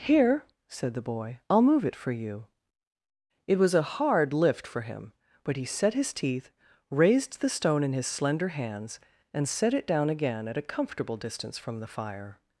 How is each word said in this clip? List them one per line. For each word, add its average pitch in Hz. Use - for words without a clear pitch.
"Here," 285
said 120
the 120
boy, 113
"I'll 208
move 269
it 123
for -
you." 110
It 190
was 185
a 156
hard 180
lift 151
for -
him, 107
but 139
he 131
set 202
his 269
teeth, 131
raised 190
the 269
stone 151
in 135
his 131
slender 151
hands, 110
and 147
set 233
it 277
down 151
again 127
at 117
a 147
comfortable 139
distance 113
from 113
the 110
fire. 101